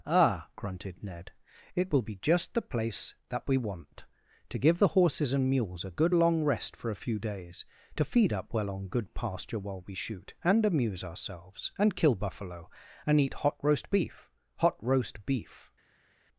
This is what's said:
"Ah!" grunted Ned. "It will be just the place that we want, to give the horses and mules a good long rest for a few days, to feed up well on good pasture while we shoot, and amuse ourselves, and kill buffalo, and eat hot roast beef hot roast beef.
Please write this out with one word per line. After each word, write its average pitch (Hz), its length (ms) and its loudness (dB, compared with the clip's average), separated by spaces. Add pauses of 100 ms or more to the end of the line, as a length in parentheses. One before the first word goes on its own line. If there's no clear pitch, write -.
"Ah!" 143 500 2
grunted 92 480 -8
Ned. 87 280 -10 (440)
"It 185 180 0
will 135 80 4
be 104 140 -6
just - 380 0
the 233 80 0
place - 520 -2 (160)
that 120 180 -4
we 135 100 2
want, 101 480 -6 (440)
to - 80 -4
give 151 220 4
the 196 180 4
horses 160 340 4
and 135 180 2
mules 101 360 -2
a 92 60 -6
good 170 240 2
long 165 320 4
rest 131 320 0
for 120 120 -6
a 107 120 -4
few 110 180 -2
days, 98 460 -6 (320)
to 147 80 2
feed 208 280 4
up 95 200 -4
well 104 180 0
on 95 160 -6
good 110 260 -2
pasture 101 460 -4
while 95 240 -8
we 95 120 -12
shoot, - 480 -6
and 208 220 4
amuse 123 380 0
ourselves, 87 760 -6
and 208 200 2
kill 135 180 4
buffalo, 92 560 -6 (340)
and 151 140 4
eat 139 160 0
hot - 260 0
roast 147 300 0
beef - 400 -2 (260)
hot - 260 2
roast 123 420 0
beef. - 460 -6 (680)